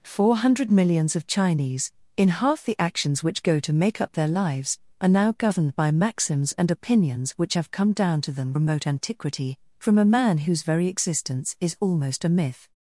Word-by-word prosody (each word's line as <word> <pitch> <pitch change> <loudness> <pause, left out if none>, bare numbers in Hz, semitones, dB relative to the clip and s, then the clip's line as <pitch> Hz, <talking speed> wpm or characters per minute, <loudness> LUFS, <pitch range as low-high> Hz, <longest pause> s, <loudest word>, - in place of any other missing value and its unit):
Four 220 +4 +2
hundred 255 0 +2
millions 170 -5 +3
of 165 -4 -4
Chinese, 145 -9 0 0.3
in 195 -2 +5
half 265 - 0
the 225 - -2
actions 150 -4 -1
which 165 - -2
go 165 -4 +2
to 150 +2 -3
make 185 +8 +1
up - - -4
their 160 -2 -1
lives, 155 -6 -1 0.2
are 185 - +2
now 200 +4 +5
governed 190 - -1
by 155 -2 +1
maxims 155 -5 0
and 175 0 0
opinions 160 - 0
which 170 0 -2
have 170 -4 -3
come 200 +2 +1
down 180 -7 0
to 150 - -5
them 135 -1 -5
remote 155 0 -1
antiquity, 145 - -5 0.2
from 215 -3 +3
a 210 - +5
man 220 -4 +4
whose 160 +1 -1
very 165 +2 0
existence 160 -7 -2
is 175 -2 -2
almost 160 -8 -1
a - - +1
myth. 165 -8 -1
170 Hz, 190 wpm, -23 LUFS, 150-200 Hz, 0.3 s, in